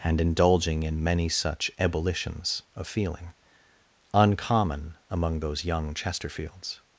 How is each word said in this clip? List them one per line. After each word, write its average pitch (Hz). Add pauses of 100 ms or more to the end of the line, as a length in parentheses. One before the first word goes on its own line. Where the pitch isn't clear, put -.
and 80
indulging 85
in 78
many 85
such -
ebullitions 82 (120)
of 92
feeling, 87 (840)
uncommon 98 (160)
among 82
those 76
young 80
Chesterfields. - (200)